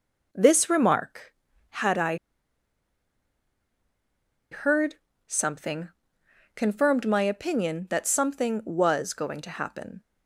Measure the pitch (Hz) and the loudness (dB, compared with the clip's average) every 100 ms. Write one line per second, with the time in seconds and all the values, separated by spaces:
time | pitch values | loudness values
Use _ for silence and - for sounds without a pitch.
0 | _ _ _ - 240 320 - 339 208 151 | _ _ _ 6 6 6 2 2 4 2
1 | - - - _ _ _ _ - 214 180 | -2 -18 -20 _ _ _ _ -4 -2 0
2 | 165 165 _ _ _ _ _ _ _ _ | -2 -4 _ _ _ _ _ _ _ _
3 | _ _ _ _ _ _ _ _ _ _ | _ _ _ _ _ _ _ _ _ _
4 | _ _ _ _ _ - 285 302 302 - | _ _ _ _ _ -4 0 2 0 -6
5 | _ _ _ - 156 147 160 156 175 _ | _ _ _ -4 -4 -6 -8 -8 -10 _
6 | _ _ _ _ _ - 214 208 294 269 | _ _ _ _ _ -2 -2 2 2 2
7 | 220 208 202 202 339 294 170 160 185 170 | 2 0 0 -2 -2 -2 -2 -4 -4 -4
8 | - - 277 277 240 220 220 170 175 151 | -2 0 -2 -2 -4 -4 -4 2 2 2
9 | 143 - 147 147 170 - - - - 185 | -2 -6 -6 -6 -12 -8 -8 -8 -14 -16
10 | _ _ | _ _